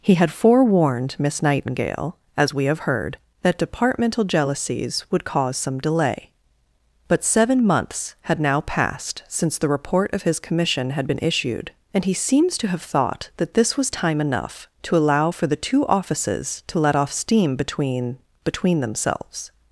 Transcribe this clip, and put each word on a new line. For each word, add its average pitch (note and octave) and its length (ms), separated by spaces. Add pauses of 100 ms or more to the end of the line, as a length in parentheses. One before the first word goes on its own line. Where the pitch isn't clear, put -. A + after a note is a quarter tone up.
He G3 140
had E3 160
forewarned F#3 880
Miss C#3+ 240
Nightingale, C#3 720 (180)
as D3 200
we C#3 100
have D3 240
heard, A#2 280 (260)
that F3+ 160
departmental A#3+ 640
jealousies C#3+ 880
would F3+ 120
cause C3+ 340
some C3+ 200
delay; D#3 540 (760)
but - 160
seven A#3+ 400
months - 580
had D#3 180
now D3 220
passed - 680
since - 320
the D#3 80
Report D#3+ 440
of G3 120
his E3 160
Commission E3 500
had C#3 180
been C3+ 140
issued, - 520 (220)
and F#3 120
he F#3+ 80
seems D#4 460
to G#3+ 100
have F3+ 120
thought - 540
that - 200
this A3+ 200
was C4+ 160
time D#3 300
enough B2+ 500 (140)
to - 120
allow D3+ 360
for E3+ 160
the D3 80
two C#4 320
offices - 800
to - 100
let D3+ 160
off C#3+ 180
steam F#3 440
between B2+ 640 (240)
between E3+ 380
themselves. - 680 (220)